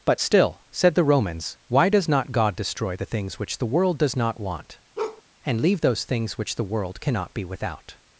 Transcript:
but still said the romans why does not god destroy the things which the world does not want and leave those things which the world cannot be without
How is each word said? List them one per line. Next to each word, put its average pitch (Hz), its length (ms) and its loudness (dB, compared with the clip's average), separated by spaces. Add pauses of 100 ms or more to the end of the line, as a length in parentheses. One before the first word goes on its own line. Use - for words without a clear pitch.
but - 180 2
still 143 420 4 (100)
said 180 220 4
the 170 100 4
romans 107 540 0 (100)
why 143 220 4
does 190 180 2
not 139 240 0
god 107 240 2
destroy 98 400 -4
the 92 100 -6
things 98 320 -4
which - 200 -6
the 123 80 -2
world 165 320 2
does 139 180 2
not 117 240 -2
want 92 400 -8 (640)
and 117 160 0
leave 175 180 2
those 123 240 0
things 113 340 -4
which - 200 -6
the 117 80 -2
world 95 340 -4
cannot 104 340 -2
be 98 120 -6
without 90 500 -8 (240)